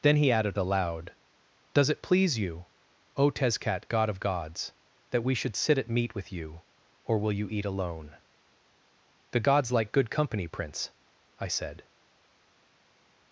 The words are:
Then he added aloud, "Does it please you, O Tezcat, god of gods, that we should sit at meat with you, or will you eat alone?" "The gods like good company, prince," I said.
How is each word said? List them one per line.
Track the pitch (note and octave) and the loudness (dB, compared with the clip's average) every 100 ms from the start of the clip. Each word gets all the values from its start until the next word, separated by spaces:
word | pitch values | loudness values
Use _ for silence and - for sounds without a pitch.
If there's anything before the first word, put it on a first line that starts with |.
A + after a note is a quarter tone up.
Then | D3 D3+ | 4 4
he | C#3+ | 4
added | A2+ G#2 G2+ | 4 2 0
aloud, | F#2 G2 F2+ E2 E2 - _ _ _ _ _ | 0 0 0 -4 -10 -18 _ _ _ _ _
"Does | C#3+ C#3 | 2 2
it | - | 0
please | - F#3 F#3 A#2+ | 2 2 4 0
you, | F#2+ E2 - _ _ _ _ - | -2 -4 -12 _ _ _ _ 0
O | C#3+ | 0
Tezcat, | - B2+ - A#2 F#2 - | 2 0 0 -2 -4 -2
god | A2+ A2 | 0 0
of | F#2+ | 0
gods, | G2+ F2+ D#2 E2 - _ _ _ _ | -2 -2 -6 -10 -12 _ _ _ _
that | B2 | -2
we | A#2+ | 0
should | C3 - - | -2 -2 -2
sit | - C#3 | 2 2
at | A#2 | 2
meat | A#2 A#2 | 0 0
with | G#2 - | -6 -8
you, | F2 D#2+ E2 _ _ _ _ | -8 -8 -12 _ _ _ _
or | - A2 | -2 0
will | G#2+ | 2
you | G2+ G#2 | 0 -2
eat | G#2+ G2 | -2 -2
alone?" | G2 F2+ E2 D2+ - _ _ _ _ _ _ _ _ _ _ _ | -2 -4 -6 -12 -18 _ _ _ _ _ _ _ _ _ _ _
"The | A#2+ | 0
gods | B2 C#3+ A#2+ | 4 2 4
like | B2 A2 | 0 2
good | C#3 B2 | 2 2
company, | - D3+ G#2+ E2+ | 0 0 -2 -4
prince," | - D#2 - - _ _ _ _ _ | -6 -8 -8 -12 _ _ _ _ _
I | F#2+ | -6
said. | - D#2 D2 - _ _ _ _ _ _ _ _ _ _ _ _ _ _ | -4 -6 -10 -20 _ _ _ _ _ _ _ _ _ _ _ _ _ _